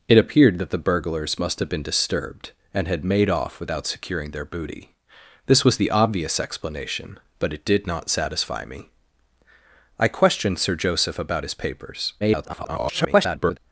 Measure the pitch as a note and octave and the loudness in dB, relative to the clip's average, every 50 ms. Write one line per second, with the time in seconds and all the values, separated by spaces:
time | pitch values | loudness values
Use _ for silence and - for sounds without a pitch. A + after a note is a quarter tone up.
0 | _ - A#2 A2 G#2 - - D3 C#3+ A2+ F2+ E2+ F#2 - - E2+ D2+ F#2 F2+ F2 | _ 8 6 6 6 6 6 6 8 8 6 2 -4 -4 -4 -2 0 0 0 0
1 | E2 E2+ D#2+ D#2+ D2+ D2 - - F2 E2 - - F#2+ D2+ - D#2 D2 D#2 - - | 0 -2 -4 -4 -4 -4 -4 -4 -4 -6 -2 -4 -4 -4 -4 -6 -4 -2 -2 -2
2 | - - F#2+ D2+ - - - - - - _ _ _ _ - G2+ E2+ E2 F#2 D2+ | -2 0 -2 -4 -4 -6 -12 -14 -18 -20 _ _ _ _ -6 -4 -2 -2 -4 -2
3 | D#2 F#2 G2 G2+ G#2 G2 F2 D2+ B1 - - - E2 D2 E2 D2+ - - - - | 0 0 4 4 4 4 2 0 -2 -4 -8 -10 -6 -4 -4 -4 -4 -6 -8 -8
4 | - - F2+ E2 D2+ D2+ D2 D2+ C#2+ - - E2+ D#2 C#2 - - - _ _ _ | -8 -6 -6 -6 -6 -6 -8 -10 -8 -8 -6 -8 -6 -8 -10 -12 -14 _ _ _
5 | _ _ - - - - - _ _ - C3+ - - - - - G2+ - D#2+ G#2+ | _ _ -20 -20 -20 -20 -20 _ _ 4 4 6 6 4 4 4 2 2 4 4
6 | A2 A2 G#2 F2+ D2+ C#2+ - - D#2 - - - - D#2+ D2+ D2 B1+ - - - | 4 4 2 -4 -4 -2 -4 -4 -4 -6 -8 -8 -8 -6 -6 -6 -8 -6 -8 -8
7 | - - G2 - _ _ _ _ - E2+ D2+ - _ - G2+ G2 - F2+ E2+ D#2+ | -8 -12 -18 -20 _ _ _ _ -4 -4 -4 -6 _ 2 2 2 2 -2 -4 -4
8 | - - - - D#2+ D2 D#2 - - - - A1 G#1+ A1 C2 - - _ _ _ | -4 -4 -2 -2 -2 -2 -2 -4 -4 -4 -6 -8 -8 -10 -12 -14 -16 _ _ _
9 | _ _ _ _ _ _ _ _ _ _ - _ _ _ _ _ _ _ _ - | _ _ _ _ _ _ _ _ _ _ -20 _ _ _ _ _ _ _ _ 0
10 | A2 A2+ - - F#3 F#3 - - - G#2 F2+ - - - F2+ D#2+ - F2+ F2 E2+ | 0 0 4 4 4 4 4 2 0 -2 0 0 0 -2 -2 0 0 0 0 0
11 | - - - - E2 - F2 D#2 C#2+ - - - - D#2 C2 - - - - - | -2 -2 -4 -6 -4 -2 -4 -4 -4 -6 -8 -6 -6 -6 -6 -8 -14 -16 -10 -8
12 | - - - _ G#2 G#2+ G#2+ - - - - - - - - - - - - - | -8 -8 -4 _ 2 2 2 0 -2 -10 -12 -12 -8 -6 -6 -4 -4 -4 -2 -2
13 | E3 - - G3+ - F#2 - - - E2+ E2+ - _ _ | 0 4 4 4 4 2 -2 0 0 -2 -2 -2 _ _